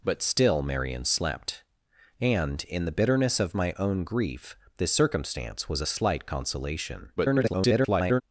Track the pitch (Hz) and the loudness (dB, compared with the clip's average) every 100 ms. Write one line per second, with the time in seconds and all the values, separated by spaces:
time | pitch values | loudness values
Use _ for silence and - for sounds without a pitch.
0 | - 85 - - 127 76 69 67 65 62 | -2 -2 -2 4 4 4 0 -2 -2 -4
1 | 62 - 82 - - - _ _ _ _ | -2 0 -2 -4 -10 -12 _ _ _ _
2 | - _ 123 107 73 69 - 87 85 80 | -20 _ 0 2 0 -4 -4 -2 -2 2
3 | 110 131 127 - 95 101 90 - 98 95 | 2 4 2 0 0 0 -2 0 0 0
4 | 85 120 92 64 - - - - 87 135 | 0 -2 -2 -4 -14 -20 -20 -4 0 4
5 | 151 82 69 - 58 - - 71 73 - | 2 2 -4 -8 -8 -8 -6 -4 -4 0
6 | 107 76 - 71 65 69 69 80 - 95 | 0 0 -4 -6 -4 -4 -4 -6 -8 -10
7 | - - 87 135 113 95 113 110 131 95 | -8 -2 2 2 2 2 2 4 2 2
8 | 90 127 _ | 2 0 _